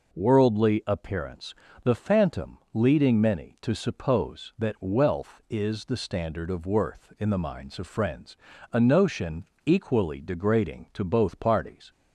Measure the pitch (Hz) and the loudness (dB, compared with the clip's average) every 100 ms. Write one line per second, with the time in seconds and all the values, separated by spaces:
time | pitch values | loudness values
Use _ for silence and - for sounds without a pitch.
0 | _ - 101 135 127 104 110 107 - 101 | _ -4 4 6 6 4 2 2 -2 -4
1 | - 95 69 - - - - - 127 117 | -4 -6 -6 -12 -18 -20 -20 -6 -2 -2
2 | - 214 196 - 65 - _ 113 120 151 | 0 2 2 -2 -10 -16 _ 0 2 4
3 | 139 113 110 90 - _ - 107 - - | 4 4 2 0 -8 _ -6 -4 -6 -6
4 | - 120 69 78 - - 110 - 95 107 | -2 0 -2 -10 -20 -6 -6 -6 -4 0
5 | 143 73 - - _ 113 104 110 - 123 | 0 0 -8 -20 _ -4 -4 -4 -6 -8
6 | - 95 85 90 85 92 87 107 82 - | -4 -6 -6 -6 -6 -6 -2 0 0 -6
7 | _ - 107 98 78 65 69 - 92 - | _ -4 -2 -2 -4 -8 -14 -12 -8 -4
8 | 98 64 - - - - - 120 117 156 | -4 -4 -18 -20 -20 -20 -4 2 4 6
9 | 202 - 85 82 - _ - 190 - 120 | 4 0 -6 -6 -12 _ 0 0 2 0
10 | 85 69 78 87 101 113 90 - - - | 0 -6 -8 -2 2 2 0 -6 -14 -6
11 | 92 117 101 - 113 107 - - - _ | 0 2 0 0 0 0 -2 -16 -20 _
12 | _ | _